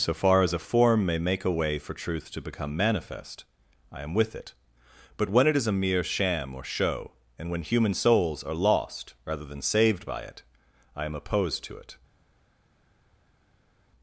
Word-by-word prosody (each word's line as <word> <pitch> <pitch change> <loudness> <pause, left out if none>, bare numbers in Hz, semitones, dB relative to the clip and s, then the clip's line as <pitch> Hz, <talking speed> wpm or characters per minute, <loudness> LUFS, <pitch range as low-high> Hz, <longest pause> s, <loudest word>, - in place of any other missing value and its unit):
So - - +1
far 95 0 +5
as 90 -2 +2
a 85 - 0
'form' 115 +2 +4
may 85 -2 0
make 90 +3 -1
a 95 - +2
way 80 -3 0
for 75 - -9
truth 80 -1 -6
to - - -7
become 75 0 -7
manifest, 105 +1 -2 0.5
I - - -10
am 75 +5 -7
with 110 0 +2
it, - - -13 0.6
but - - -1
when 125 +6 +6
it 155 -1 +4
is 135 -5 +1
a 100 -3 +1
mere 95 -2 +1
Sham 85 -7 -1
or 65 - -11
Show, - - -2 0.3
and 85 +2 -7
when 85 -1 -3
human 110 +4 +2
souls 85 - +3
are 80 - -5
lost 100 +6 0
rather 75 -1 -5
than 70 0 -11
saved 110 +2 +3
by - - -6
it, - - -14 0.5
I 75 - -4
am 75 - -6
opposed 85 +2 -2
to - - -12
it. - - -17
90 Hz, 185 wpm, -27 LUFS, 80-105 Hz, 0.6 s, when